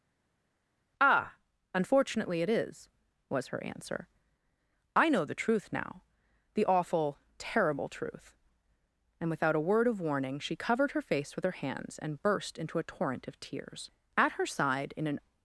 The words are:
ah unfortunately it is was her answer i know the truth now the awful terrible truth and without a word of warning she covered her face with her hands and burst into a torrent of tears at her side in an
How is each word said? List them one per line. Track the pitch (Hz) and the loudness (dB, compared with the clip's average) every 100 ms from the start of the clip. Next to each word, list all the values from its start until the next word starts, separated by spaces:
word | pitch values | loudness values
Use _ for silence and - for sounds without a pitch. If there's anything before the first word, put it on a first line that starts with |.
| _ _ _ _ _ _ _ _ _ _ | _ _ _ _ _ _ _ _ _ _
ah | 269 180 - - _ _ _ | 6 6 2 -12 _ _ _
unfortunately | 185 185 269 262 220 180 170 | -2 4 4 4 -2 -2 -2
it | 170 | 2
is | 220 - - - _ _ _ _ | 0 0 -8 -20 _ _ _ _
was | 135 - | -4 -4
her | - | -8
answer | - - - - - _ _ _ _ _ _ _ _ 196 | -8 -10 -8 -8 -10 _ _ _ _ _ _ _ _ 2
i | 320 | 4
know | 240 139 | 4 0
the | - | -2
truth | - 226 - | 0 0 0
now | 139 - - _ _ _ _ _ | -8 -6 -14 _ _ _ _ _
the | - - | 0 4
awful | 185 175 170 151 - _ _ | 2 2 0 0 -4 _ _
terrible | - 233 170 143 - | -2 2 2 0 -6
truth | - - - - _ _ _ _ _ _ _ _ _ | -6 -8 -10 -20 _ _ _ _ _ _ _ _ _
and | 165 | -4
without | 160 160 156 | 2 2 2
a | 160 | 2
word | 220 233 | 4 2
of | 208 | 0
warning | 160 139 135 143 | -2 0 -2 -6
she | - 165 | -6 -4
covered | - 240 277 | 0 2 2
her | 311 | -2
face | - 143 143 - | -2 -2 -2 -4
with | |
her | 185 - | -4 -2
hands | 139 - - - | -6 -6 -10 -8
and | 156 147 | -8 -2
burst | 208 196 - - | 0 0 -4 -8
into | 160 170 | -4 -4
a | |
torrent | - - 156 123 - | -6 -4 -4 -4 -10
of | - | -14
tears | - - - 156 - _ _ - | -10 -10 -10 -16 -18 _ _ 2
at | 277 | 2
her | - 370 | 2 -4
side | - 143 131 147 - | 0 2 2 -4 -4
in | 156 | -4
an | 143 _ _ | -4 _ _